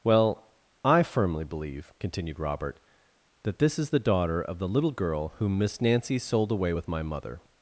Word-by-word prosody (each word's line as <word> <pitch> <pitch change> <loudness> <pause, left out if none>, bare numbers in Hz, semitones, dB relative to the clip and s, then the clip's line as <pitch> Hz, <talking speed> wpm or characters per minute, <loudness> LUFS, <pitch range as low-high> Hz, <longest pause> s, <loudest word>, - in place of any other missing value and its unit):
"Well, 110 -1 +4 0.4
I 165 +5 +8
firmly 90 - 0
believe," 75 -2 -9
continued 80 -2 -6
Robert, 75 -2 -4 0.6
"that - - -4
this 150 +1 +4
is 155 -2 -2
the 145 - +4
daughter 90 -6 +2
of 95 - -7
the 95 -1 -3
little 145 - +2
girl 80 - -2
whom 100 -3 0
Miss 105 +2 -1
Nancy 120 +2 +3
sold 115 -4 0
away 90 -5 +1
with 85 0 -4
my 80 -2 -3
mother." 75 -2 -7
100 Hz, 180 wpm, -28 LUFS, 80-120 Hz, 0.6 s, I